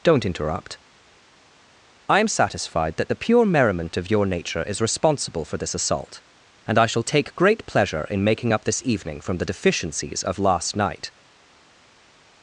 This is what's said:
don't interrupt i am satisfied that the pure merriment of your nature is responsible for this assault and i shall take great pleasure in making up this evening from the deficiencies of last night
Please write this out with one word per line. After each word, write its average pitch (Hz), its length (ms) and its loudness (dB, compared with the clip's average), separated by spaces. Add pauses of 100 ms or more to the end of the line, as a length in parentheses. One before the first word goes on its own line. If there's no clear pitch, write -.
don't 156 220 4
interrupt 82 540 -4 (1300)
i 170 100 4
am 220 80 2
satisfied 85 720 -2
that - 120 -2
the 113 80 -2
pure 233 300 4
merriment 107 520 2
of 90 120 -6
your 104 160 4
nature 85 380 -4
is 101 180 -4
responsible 113 640 0
for 92 120 -8
this 80 160 -6
assault - 480 -4 (440)
and 110 120 2
i 113 80 6
shall 117 180 -2
take - 320 -2
great 202 300 2
pleasure 90 440 0
in 98 140 0
making 110 300 2
up 107 120 0
this - 180 -2
evening 92 380 -4
from 92 180 -4
the 82 60 -2
deficiencies - 800 -4
of 98 160 -6
last 95 380 0
night 98 340 -4 (1300)